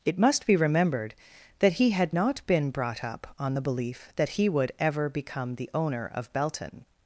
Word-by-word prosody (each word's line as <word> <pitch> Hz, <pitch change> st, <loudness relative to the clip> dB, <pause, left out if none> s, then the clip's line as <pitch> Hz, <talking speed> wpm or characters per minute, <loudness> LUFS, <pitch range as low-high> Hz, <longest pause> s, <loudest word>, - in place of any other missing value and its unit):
It 160 Hz, +4 st, 0 dB
must 255 Hz, +6 st, +4 dB
be 210 Hz, -, +7 dB
remembered 155 Hz, -, +2 dB, 0.5 s
that 200 Hz, -2 st, +6 dB
he 245 Hz, +6 st, +4 dB
had 180 Hz, -4 st, +1 dB
not 220 Hz, +11 st, +1 dB
been 155 Hz, -7 st, +2 dB
brought 120 Hz, -3 st, -4 dB
up 115 Hz, -1 st, -8 dB
on 135 Hz, -1 st, -2 dB
the 135 Hz, -, -1 dB
belief 125 Hz, -3 st, -5 dB
that 150 Hz, -, +1 dB
he 205 Hz, 0 st, +2 dB
would 135 Hz, -8 st, +1 dB
ever 150 Hz, -1 st, +1 dB
become 135 Hz, -3 st, -6 dB
the 125 Hz, 0 st, -8 dB
owner 145 Hz, -7 st, -2 dB
of 125 Hz, -1 st, -7 dB
Belton. 145 Hz, +3 st, -4 dB
150 Hz, 195 wpm, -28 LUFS, 130-180 Hz, 0.5 s, be